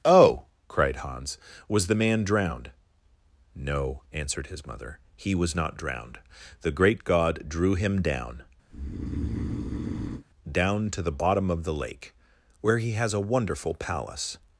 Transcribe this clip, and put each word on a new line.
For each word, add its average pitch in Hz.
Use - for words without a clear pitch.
"Oh," 147
cried 69
Hans, 67
"was 104
the 107
man 110
drowned?" 92
"No," 69
answered 78
his -
mother, 60
"he 98
was 87
not 82
drowned. 60
The 82
great 92
god 82
drew 87
him 98
down, 64
down 98
to -
the 82
bottom 92
of 82
the 80
lake, -
where 113
he 113
has 107
a 101
wonderful 101
palace. -